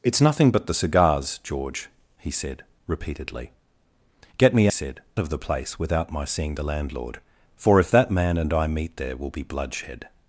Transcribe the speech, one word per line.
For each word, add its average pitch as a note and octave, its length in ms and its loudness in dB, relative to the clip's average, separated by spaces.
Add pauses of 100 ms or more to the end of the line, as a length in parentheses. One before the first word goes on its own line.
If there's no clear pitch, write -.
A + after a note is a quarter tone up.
"It's B2 180 0
nothing D3 280 6
but G#2 160 0
the E2+ 80 -4
cigars, D#2 680 2
George," C2+ 460 -8 (280)
he - 140 -10
said, C2+ 320 -10 (240)
repeatedly. C#2 640 -8 (880)
"Get B2+ 160 6
me G#2+ 140 6
said C#2 320 -6 (180)
of E2 100 -4
the D2+ 100 -4
place - 400 -6
without E2 320 -2
my D2+ 140 -6
seeing D2+ 300 -6
the D2 80 -6
landlord; D2 580 -6 (340)
for G2+ 240 6
if - 120 4
that B2 200 6
man F2 260 2
and D#2 160 0
I D#2+ 140 0
meet D#2 300 -4
there B1+ 180 -6
will C#2 160 -8
be D2 120 -8
bloodshed." C2+ 640 -10 (200)